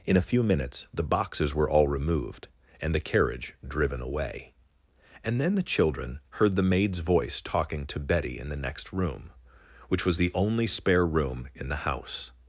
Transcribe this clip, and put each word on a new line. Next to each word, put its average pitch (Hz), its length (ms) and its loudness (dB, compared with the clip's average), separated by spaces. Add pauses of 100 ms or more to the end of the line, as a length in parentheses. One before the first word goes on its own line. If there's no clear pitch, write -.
In 95 140 4
a 87 100 2
few 123 140 2
minutes 80 500 0
the - 120 -4
boxes 78 500 0
were 76 160 0
all 76 180 6
removed, 71 600 -2 (340)
and 80 140 -2
the - 120 -2
carriage 62 460 0 (120)
driven 69 360 -2
away; 67 520 -6 (720)
and 120 160 -2
then 180 180 2
the 190 140 0
children 69 520 0 (180)
heard 104 160 6
the 95 80 4
maid's 92 360 2
voice 80 420 2
talking 80 460 -4
to - 120 -8
Betty 69 400 -2
in 65 80 -8
the 73 160 -6
next - 300 -8
room, 78 380 -4 (580)
which - 160 0
was 90 100 4
the 101 180 2
only 110 340 2
spare 90 380 4
room 67 480 -2
in 67 140 -10
the 71 160 -4
house. - 480 -6 (160)